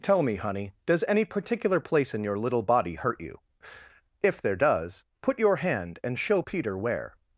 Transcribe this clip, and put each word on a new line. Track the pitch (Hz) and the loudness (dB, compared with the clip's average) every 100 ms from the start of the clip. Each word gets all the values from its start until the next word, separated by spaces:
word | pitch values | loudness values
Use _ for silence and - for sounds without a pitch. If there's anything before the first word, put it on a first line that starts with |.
Tell | - 196 | 4 2
me | 139 | 2
honey, | 98 104 98 101 _ | 0 -4 -4 -8 _
does | - 170 - | 0 0 2
any | 208 | 2
particular | 220 202 - 240 202 180 | 2 -4 -4 -2 0 0
place | - 160 131 | 2 0 2
in | 107 | -2
your | 104 101 | -2 -2
little | 120 120 | 0 0
body | 101 120 87 | 4 2 2
hurt | 80 123 - | -2 -4 -4
you? | 76 - _ _ - - - _ _ _ | -10 -14 _ _ -20 -20 -20 _ _ _
If | 196 - | 0 0
there | 104 | -2
does, | 95 143 95 85 - _ _ | 2 4 4 -2 -12 _ _
put | - 269 | -2 2
your | 214 170 | 2 4
hand | 175 120 87 85 | 0 -2 -4 -6
and | 120 123 | -6 -4
show | - - | 0 0
Peter | - 180 117 95 | 0 -4 -4 -4
where." | 113 92 57 _ _ | -2 -4 -6 _ _